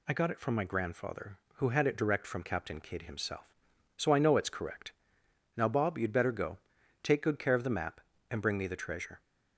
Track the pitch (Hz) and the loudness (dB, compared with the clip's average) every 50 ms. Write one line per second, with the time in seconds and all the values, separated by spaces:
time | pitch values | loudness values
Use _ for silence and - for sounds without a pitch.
0 | _ - 143 - 170 170 185 - - 135 117 110 98 90 98 95 92 87 85 - | _ -2 0 0 0 0 -2 -4 -2 0 0 0 0 -2 -2 -2 -2 -2 -6 -6
1 | - - - - - 104 101 _ _ _ _ - 139 123 117 151 143 135 110 - | -8 -8 -8 -8 -10 -12 -14 _ _ _ _ -2 -2 0 2 2 2 2 2 2
2 | 113 104 101 - - - - 95 85 - 95 90 - - 80 78 - - 90 82 | 2 2 2 0 0 -6 -8 -8 -4 -2 -4 -4 -2 -4 -10 -10 -10 -10 -10 -10
3 | 78 76 71 71 - - - - - _ _ _ _ _ _ _ _ _ _ - | -10 -10 -10 -10 -8 -8 -8 -10 -12 _ _ _ _ _ _ _ _ _ _ -2
4 | - 156 147 143 147 156 143 107 - - - - 85 78 - - - - _ _ | 2 4 4 6 6 6 6 6 2 0 -6 -6 -8 -8 -8 -12 -16 -18 _ _
5 | _ _ _ _ _ _ _ _ _ _ _ 117 113 113 113 143 147 175 165 127 | _ _ _ _ _ _ _ _ _ _ _ 0 0 2 4 2 2 2 0 -2
6 | 117 110 107 127 120 127 117 101 87 80 90 - _ _ _ _ _ _ _ _ | -2 2 2 2 2 2 0 -2 -4 -4 -4 -10 _ _ _ _ _ _ _ _
7 | - - 147 147 - 160 147 - - 139 127 123 120 131 113 87 78 82 - - | 2 2 2 2 2 -2 -2 0 2 4 4 4 4 0 -2 0 -2 -4 -8 -12
8 | _ _ _ _ _ _ 127 110 101 107 101 98 95 87 90 - - - 80 85 | _ _ _ _ _ _ -6 0 2 2 2 2 0 -2 -4 -6 -6 -6 -6 -6
9 | - - - - _ _ _ _ _ _ _ | -6 -10 -12 -20 _ _ _ _ _ _ _